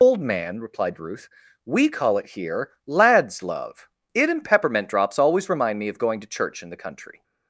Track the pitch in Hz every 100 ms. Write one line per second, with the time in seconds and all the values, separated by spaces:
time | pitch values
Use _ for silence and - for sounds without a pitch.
0 | 254 233 131 95 85 104 113 - 92 85
1 | 80 107 - _ _ _ - 175 302 -
2 | 123 101 - - 85 82 - _ - 156
3 | 226 226 123 - 90 78 57 - _ _
4 | _ 226 311 330 - 208 151 107 95 101
5 | 98 - 143 180 196 165 117 104 104 101
6 | 117 110 104 - 95 - 87 85 82 73
7 | - - _ _